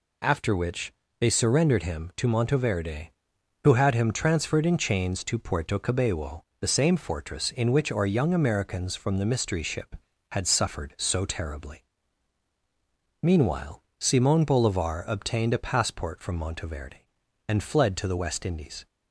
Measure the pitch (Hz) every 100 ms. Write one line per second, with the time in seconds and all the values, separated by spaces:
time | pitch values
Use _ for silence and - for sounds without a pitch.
0 | _ _ 127 143 - 95 85 - - _
1 | _ _ 117 - 117 139 165 110 85 80
2 | 85 - 127 110 117 139 123 87 80 76
3 | 80 _ _ _ _ _ 147 120 139 117
4 | 113 107 160 160 - 156 160 175 - 98
5 | 92 92 - 113 - 90 80 101 - 127
6 | 123 82 73 80 _ _ - - 147 180
7 | - 76 - - - - 120 143 - 107
8 | 101 104 151 180 135 101 95 90 92 -
9 | 110 98 104 117 - 90 78 - - -
10 | _ _ _ 104 90 - 98 - 73 -
11 | - 92 98 - 80 71 73 - _ _
12 | _ _ _ _ _ _ _ _ _ _
13 | _ _ 160 185 107 67 71 - _ _
14 | - 131 131 160 151 131 113 92 82 82
15 | - 104 - 117 117 123 - 127 110 -
16 | 82 - - 87 80 82 82 73 67 -
17 | _ _ _ _ - 104 - 156 120 92
18 | 95 90 85 - 98 82 76 - - _
19 | _